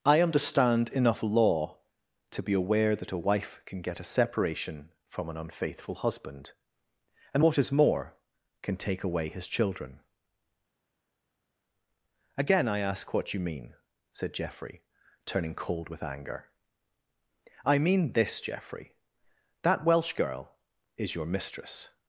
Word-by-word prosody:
I 150 +3 +7
understand 125 -8 +4
enough 125 -4 +2
law 105 -8 +2 0.5
to - - +2
be 100 - -2
aware 105 +3 +2
that - - -9
a 90 - -3
wife 100 +4 -2
can 95 -2 -10
get - - -6
a - - +3
separation 75 +2 +1
from - - -7
an 80 - -8
unfaithful 80 0 -7
husband, 70 0 -4 0.8
and 145 - +4
what 160 -2 +5
is 140 - +4
more, 150 +1 +3 0.5
can - - -3
take 95 -1 -1
away 85 -4 -2
his 90 +3 -4
children." 95 - -2 2.4
"Again 140 +1 +3
I 105 -1 -1
ask 100 -1 +1
what - - -1
you 100 - -4
mean," 75 -9 -7 0.4
said - - -5
Geoffrey, - - -8 0.4
turning 80 -4 -2
cold 85 -2 -5
with 80 0 -10
anger. 70 -2 -9 1.1
"I 145 +1 +4
mean 175 0 +2
this, 115 -2 +4
Geoffrey. - - -9 0.7
That 155 - +2
Welsh 165 0 +4
girl 65 0 -4 0.4
is - - -1
your 80 -2 -5
mistress. 95 +2 -1
100 Hz, 135 wpm, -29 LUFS, 80-135 Hz, 2.4 s, I